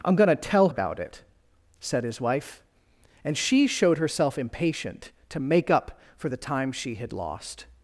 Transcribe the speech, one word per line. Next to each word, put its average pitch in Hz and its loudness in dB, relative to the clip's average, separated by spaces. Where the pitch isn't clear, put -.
"I'm 180 4
going 196 6
to 156 6
tell 196 4
about 90 -2
it," - -10
said 123 -2
his 117 -6
wife, 127 -2
and 147 -2
she 277 4
showed 170 4
herself 151 0
impatient - -6
to - -8
make 156 2
up - 0
for 156 -6
the 127 -4
time 135 -4
she 123 -8
had 113 -10
lost. 87 -10